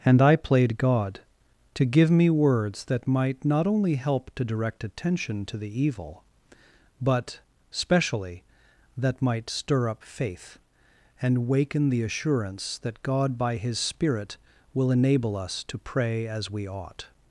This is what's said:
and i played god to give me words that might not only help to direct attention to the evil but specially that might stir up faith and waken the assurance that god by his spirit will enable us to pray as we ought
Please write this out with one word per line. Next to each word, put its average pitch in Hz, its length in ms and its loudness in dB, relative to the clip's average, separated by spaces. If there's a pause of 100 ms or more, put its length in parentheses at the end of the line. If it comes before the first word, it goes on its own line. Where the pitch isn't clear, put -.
and 127 180 8
i 147 140 8
played 127 420 2
god 113 420 0 (540)
to 143 120 2
give 156 260 6
me 170 180 6
words 131 560 2
that - 220 -4
might 131 380 0
not 147 220 2
only 202 280 2
help 135 400 -2
to - 80 -4
direct 113 400 -4
attention 113 640 -4
to - 120 -10
the 104 240 -6
evil 98 420 -4 (760)
but 123 380 -2 (300)
specially 101 720 -2 (540)
that 127 240 -2
might 117 280 -2
stir 127 380 -2
up 110 160 -6
faith - 540 -10 (640)
and 127 260 2
waken 143 420 0
the 123 120 0
assurance 107 840 -4
that 113 200 -8
god 135 340 -2
by 120 200 -2
his 113 220 -4
spirit 117 580 -4 (360)
will 131 180 0
enable 123 460 2
us 92 300 -8
to - 100 -10
pray 113 500 -4
as 110 240 -6
we 104 160 -6
ought 95 400 -12 (240)